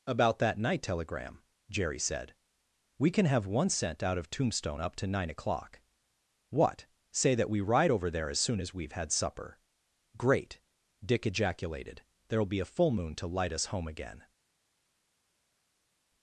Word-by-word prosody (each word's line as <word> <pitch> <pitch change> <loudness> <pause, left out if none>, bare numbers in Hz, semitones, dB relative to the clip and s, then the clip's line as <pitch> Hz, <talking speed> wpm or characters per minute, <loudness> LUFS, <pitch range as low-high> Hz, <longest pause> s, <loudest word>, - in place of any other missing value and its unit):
"About 120 -3 +4
that 110 -3 +2
night 110 +4 0
telegram," 85 -4 -6 0.3
Jerry - - -2
said. - - -2 0.6
"We 155 +7 +4
can 205 -1 +4
have 125 -7 +3
one 120 - +2
sent - - 0
out 90 -1 0
of 85 -2 -7
Tombstone 85 - -1
up 90 +2 -4
to 100 - -4
nine 95 -3 -1
o'clock. 75 - -6 0.7
What, - - +2 0.2
say 135 -3 +4
that 115 - +1
we 105 -1 0
ride 120 - +5
over 90 -1 +2
there 80 -2 -3
as 70 - 0
soon 115 -7 +3
as 90 +1 -7
we've 85 -4 -8
had - - -6
supper." - - -1 0.6
"Great!" - - +2 0.4
Dick - - +1
ejaculated. - - -2 0.3
"There'll 110 -2 +2
be 100 0 -2
a 90 - -3
full 175 -2 +3
moon 85 -8 -3
to 90 - -6
light 90 -1 -2
us - - -1
home 85 -3 -4
again." 75 - -12
100 Hz, 165 wpm, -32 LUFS, 85-120 Hz, 0.7 s, ride